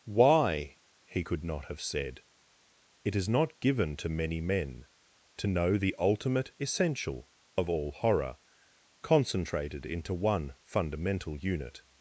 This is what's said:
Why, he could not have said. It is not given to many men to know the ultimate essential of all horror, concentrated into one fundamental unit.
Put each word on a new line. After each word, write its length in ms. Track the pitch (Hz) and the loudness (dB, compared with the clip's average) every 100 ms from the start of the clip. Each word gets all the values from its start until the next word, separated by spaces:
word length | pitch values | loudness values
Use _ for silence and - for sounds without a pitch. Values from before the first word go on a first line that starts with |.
Why, 720 | - 104 131 160 117 76 71 - _ _ | -2 6 6 8 4 0 -4 -12 _ _
he 180 | _ 95 | _ -4
could 220 | 82 82 | -2 -2
not 220 | 82 76 - | -2 -6 -6
have 140 | 73 | -10
said. 420 | - 73 67 62 _ _ _ _ _ _ _ _ | -6 -4 -6 -10 _ _ _ _ _ _ _ _
It 120 | 110 98 | -2 -2
is 120 | 92 | 2
not 320 | 123 160 - | 2 2 0
given 360 | 131 135 82 73 | 0 2 0 -2
to 100 | 85 | -4
many 320 | 80 80 82 | -2 -2 -2
men 460 | 85 95 71 62 - _ _ _ _ - | 0 0 -2 -8 -18 _ _ _ _ -4
to 100 | 104 | 0
know 300 | 90 87 101 | 2 2 2
the 180 | 95 - | 0 2
ultimate 540 | 90 107 131 127 - _ | 2 2 0 -2 -4 _
essential 720 | 139 - 175 135 - 64 - _ _ - | -6 0 0 0 -6 -8 -12 _ _ -4
of 140 | 87 | 0
all 220 | 82 73 | -2 -2
horror, 460 | - 113 92 65 - _ _ _ _ _ _ | -2 2 2 0 -8 _ _ _ _ _ _
concentrated 840 | - 160 127 95 87 82 71 73 65 | 2 4 4 -2 -2 -2 -4 -8 -6
into 280 | 82 - | -6 -4
one 400 | 90 104 98 71 - | 0 2 0 -2 -10
fundamental 760 | _ 104 80 73 90 98 - | _ -2 -2 -2 -2 -2 -4
unit. 480 | 73 92 87 62 - _ _ | -4 -2 -2 -4 -14 _ _